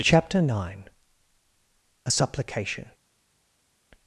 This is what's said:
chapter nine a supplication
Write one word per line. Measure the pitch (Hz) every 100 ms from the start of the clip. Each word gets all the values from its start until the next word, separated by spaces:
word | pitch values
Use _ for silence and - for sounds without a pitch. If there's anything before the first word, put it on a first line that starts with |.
chapter | - 165 - 190
nine | 151 107 87 95 98 _ _ _ _ _ _ _ _ _ _ _ -
a |
supplication | - 143 - - - 101 - - _ _ _ _ _ _ _ _ _ _ -